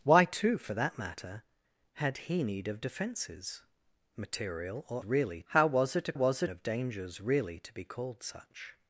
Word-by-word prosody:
Why 165 +6 +11
too, 220 +6 +2
for - - -6
that - - 0
matter, 105 +5 -8 0.5
had 140 0 -2
he 175 -1 +2
need 100 -4 -3
of 105 0 -5
defences, 160 - -4 0.5
material 90 - -5
or 125 -1 -6
really? 110 -8 +1
how 155 -1 +10
was 130 +2 +3
it 170 - -2
a 165 - -2
was 130 -2 +3
of 90 -1 -11
dangers 110 -7 -4
really 110 -7 +1
to - - -14
be 90 - -9
called 125 +3 -8
such? - - -9
125 Hz, 170 wpm, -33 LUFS, 95-150 Hz, 0.5 s, Why